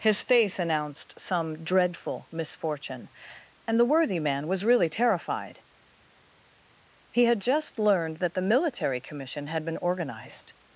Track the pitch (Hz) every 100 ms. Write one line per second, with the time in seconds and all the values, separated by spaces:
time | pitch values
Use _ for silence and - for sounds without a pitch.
0 | 220 208 - 247 208 - 170 156 151 -
1 | - - - 180 160 156 160 185 180 175
2 | - 127 - 165 160 - 160 147 - 127
3 | - - - - - _ - 226 240 311
4 | 294 180 147 139 151 185 208 247 165 -
5 | 240 175 - 117 98 - _ _ _ _
6 | _ _ _ _ _ _ _ _ _ _
7 | _ 240 233 226 233 294 302 - 208 185
8 | 160 160 175 - 190 240 349 - 147 127
9 | - 147 131 147 147 160 156 160 175 180
10 | 143 110 110 - - - _